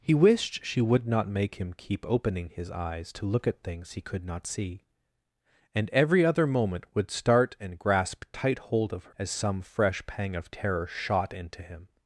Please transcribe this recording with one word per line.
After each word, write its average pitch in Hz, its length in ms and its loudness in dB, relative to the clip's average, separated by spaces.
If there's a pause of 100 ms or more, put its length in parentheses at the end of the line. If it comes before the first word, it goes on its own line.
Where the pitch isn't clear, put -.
He 156 120 4
wished 202 500 4
she - 160 -2
would 117 240 4
not 113 220 0
make 101 280 -2
him 92 200 -6
keep - 320 -6
opening 92 420 0
his 87 220 -10
eyes 82 420 -6
to - 120 -8
look 104 200 0
at - 160 -2
things 87 300 -10
he 95 100 -10
could 92 240 -8
not 87 220 -8
see; 92 340 -6 (960)
and 107 160 0
every 156 340 6
other 165 220 4
moment 110 380 0 (100)
would 104 160 0
start 120 480 2
and 92 180 -10
grasp 95 540 0
tight 135 260 -2
hold 110 360 -2
of 92 260 -12
as 98 100 -4
some 98 340 -2
fresh - 440 0
pang 98 300 -6
of - 160 -8
terror 87 340 -2
shot - 480 -2
into 90 280 -12
him. 85 260 -16 (160)